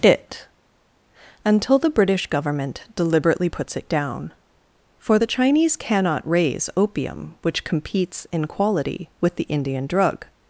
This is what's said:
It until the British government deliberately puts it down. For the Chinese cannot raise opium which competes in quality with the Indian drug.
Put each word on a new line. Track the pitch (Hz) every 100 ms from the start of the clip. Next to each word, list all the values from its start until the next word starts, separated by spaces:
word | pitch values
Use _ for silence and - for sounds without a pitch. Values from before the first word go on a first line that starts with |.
It | 214 - - - - _ _ _ _ _ _ _ - _
until | 214 214 - 269
the | 320
British | 277 190 190 -
government | 147 151 147 139 - -
deliberately | - 170 160 165 - 175
puts | - - -
it | -
down. | 151 143 117 156 - _ _ _ _ _ _
For | - 214
the | 226
Chinese | - 254 294 330 -
cannot | - 196 185 151 -
raise | 170 160 - - -
opium | 202 - 127 - 151 -
which | 170 - -
competes | 156 - 190 180 - -
in | 170 151
quality | - 202 185 139 - - _
with | 170 -
the |
Indian | - 147 135 135 139
drug. | 185 185 - - _